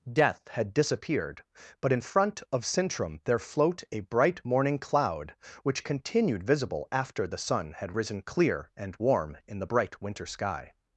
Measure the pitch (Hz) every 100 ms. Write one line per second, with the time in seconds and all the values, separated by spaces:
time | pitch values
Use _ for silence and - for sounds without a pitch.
0 | - 120 139 - - - 104 139 151 127
1 | - 135 76 71 - - - _ 131 123
2 | - 196 202 202 - 131 - - 185 -
3 | 90 78 - 120 - - 156 175 - 107
4 | 98 117 156 180 123 127 139 143 - 147
5 | 120 78 76 - - - 139 131 - 139
6 | - 226 214 104 95 147 117 78 73 131
7 | 131 - 90 87 - 120 80 - 95 104
8 | 107 101 - - 160 76 - - 98 -
9 | 117 117 78 78 - 101 95 120 98 -
10 | 101 104 87 - 101 76 - _ _